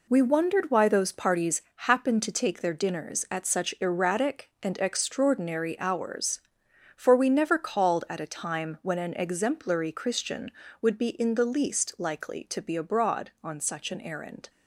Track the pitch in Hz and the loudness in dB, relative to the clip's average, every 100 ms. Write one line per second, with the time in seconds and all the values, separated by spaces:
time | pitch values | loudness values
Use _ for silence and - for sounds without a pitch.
0 | _ 254 247 294 349 392 339 226 214 202 | _ 4 6 4 4 0 2 4 6 4
1 | 190 - 190 180 170 160 _ - - 247 | 2 -2 0 2 0 -2 _ -6 2 2
2 | 269 226 208 - 247 175 175 160 196 175 | 4 0 0 -2 -2 0 -4 0 0 -2
3 | - - - 185 - 180 180 - 185 175 | -6 -8 -4 -6 -2 -2 -2 -2 0 2
4 | 185 208 277 - - _ 196 185 190 - | 2 2 -2 -4 -18 _ -6 -2 -2 -2
5 | - - 277 262 170 165 165 - 185 175 | -4 2 2 2 -2 -4 -4 -4 -2 -2
6 | - - - - _ _ _ _ - _ | -6 -6 -6 -6 _ _ _ _ -20 _
7 | - 254 262 269 302 320 - - 185 170 | 6 6 6 4 4 0 0 2 2 2
8 | - 170 151 - 175 160 160 156 185 175 | -2 -8 -8 -8 -6 -4 -6 -6 -4 -2
9 | 175 - 175 175 220 311 - 170 160 - | -4 -4 -4 -2 -2 -2 -2 -2 -2 -4
10 | 247 233 - - - - - - 226 214 | -4 -4 -6 -8 -10 -14 -20 0 0 0
11 | 233 - 233 226 240 269 277 - - - | -4 0 0 2 0 0 -2 -2 -6 -4
12 | 170 156 - - - - - 165 160 220 | -6 -6 -10 -12 -8 -10 -6 -6 -2 0
13 | 214 - - _ 160 151 - 151 - 185 | 0 -2 -6 _ -12 -6 -6 -6 -10 -10
14 | - 156 - - - _ | -10 -12 -12 -16 -20 _